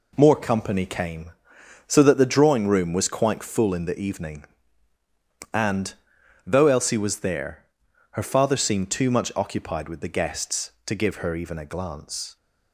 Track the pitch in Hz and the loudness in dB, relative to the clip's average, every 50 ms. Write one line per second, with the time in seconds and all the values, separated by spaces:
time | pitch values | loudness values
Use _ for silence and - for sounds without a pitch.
0 | _ _ _ - 139 151 139 - - - 120 110 - - 104 95 92 - - - | _ _ _ 6 8 8 6 4 0 -2 -2 -2 -2 -2 -2 -2 -4 -4 -4 -6
1 | 90 85 82 82 82 87 - _ _ _ - - - - - - _ _ - 151 | -6 -6 -6 -12 -14 -16 -20 _ _ _ -20 -20 -20 -20 -20 -20 _ _ 4 6
2 | 143 139 135 127 131 123 - 139 147 156 143 117 101 101 101 95 90 85 82 92 | 8 8 6 6 2 4 6 4 6 6 4 2 2 2 2 2 2 0 0 -2
3 | 95 - - - 117 110 98 - - - - - 113 101 90 85 85 85 90 - | -2 -2 -2 0 0 0 0 -2 -8 -6 0 0 0 0 0 -2 -4 -6 -6 -4
4 | 101 98 92 - 85 78 76 73 - _ _ _ _ _ _ _ _ _ _ _ | -6 -6 -6 -6 -10 -10 -10 -14 -18 _ _ _ _ _ _ _ _ _ _ _
5 | _ _ _ _ _ _ _ _ - _ - 107 113 104 98 95 95 - - _ | _ _ _ _ _ _ _ _ -16 _ -2 0 0 0 0 -2 -4 -6 -10 _
6 | _ _ _ _ _ _ _ _ _ 92 98 135 151 147 131 127 - - 123 110 | _ _ _ _ _ _ _ _ _ 2 4 4 6 6 4 2 0 0 -2 0
7 | 101 104 98 - - 98 85 71 67 76 85 _ _ _ _ _ _ _ _ _ | -2 -2 -4 -4 -4 -4 -4 -4 -6 -8 -12 _ _ _ _ _ _ _ _ _
8 | _ _ - - 104 - - 135 139 135 143 123 - - 107 98 92 - - - | _ _ -8 -8 -6 0 2 2 2 2 0 -2 0 -2 -2 -2 -2 -4 -4 -2
9 | 135 127 123 117 95 - - - 98 - - 107 - - 85 80 78 78 82 78 | 0 0 0 0 -2 -2 -4 -4 -6 -4 -6 -8 -6 -4 -6 -6 -6 -8 -10 -10
10 | - 90 - 95 85 78 - - - _ - - - - _ _ _ - 113 95 | -10 -6 -4 -4 -4 -4 -4 -8 -8 _ -6 -8 -8 -10 _ _ _ -8 -4 -2
11 | 107 101 - - - 87 82 82 85 80 85 80 76 73 - 85 92 87 76 73 | -2 -2 -2 -2 -6 -6 -4 -6 -8 -8 -10 -12 -10 -10 -10 -8 -8 -8 -10 -14
12 | 71 - - - - - - _ _ _ _ _ _ _ | -14 -12 -12 -12 -12 -12 -16 _ _ _ _ _ _ _